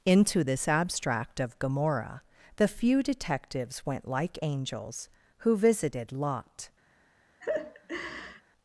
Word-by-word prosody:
Into 190 -1 +7
this 130 0 0
abstract 150 -8 +1
of 125 -2 -4
Gomorrah 135 -1 -1 0.3
the 210 - +6
few 240 +7 +3
detectives 135 - -4
went 135 -5 -5
like 155 +8 -2
angels 130 -6 -5 0.3
who 230 -1 +4
visited 155 - +3
Lot. 140 0 -5
145 Hz, 95 wpm, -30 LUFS, 130-190 Hz, 0.3 s, Into